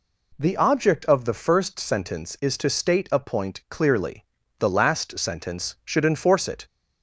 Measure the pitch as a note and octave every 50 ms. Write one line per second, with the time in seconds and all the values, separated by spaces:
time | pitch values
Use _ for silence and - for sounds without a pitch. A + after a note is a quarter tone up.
0 | _ _ _ _ _ _ - - C3+ F3+ G3 - D#3+ A3 C#4+ C4+ - G#3+ D#3+ -
1 | - - D3 C3 A#2+ A#2+ A2 - - - E3 F#3+ F#3 - _ - - - A#2+ G#2
2 | F2+ - G2 D#2+ D#2 - - _ C#3 C#3 - - - C#3+ - - - F3+ F3 G3+
3 | F#3 - C#3+ C#3 - - - G#2+ F#2+ G2 F#2+ - _ _ - - D#3+ C#3+ B2+ G#2
4 | E2+ C#2+ - - _ _ _ _ _ _ _ _ A2+ G#2 F#2 G2 A2+ C#3+ D#3 -
5 | - - - - - - F2 D#2+ - F#2 F2 F2+ - - - _ _ - - D#3+
6 | C#3+ D#3 D#3 - - F3 F#3+ F3+ - - - - - _ _ _ _ _ _ _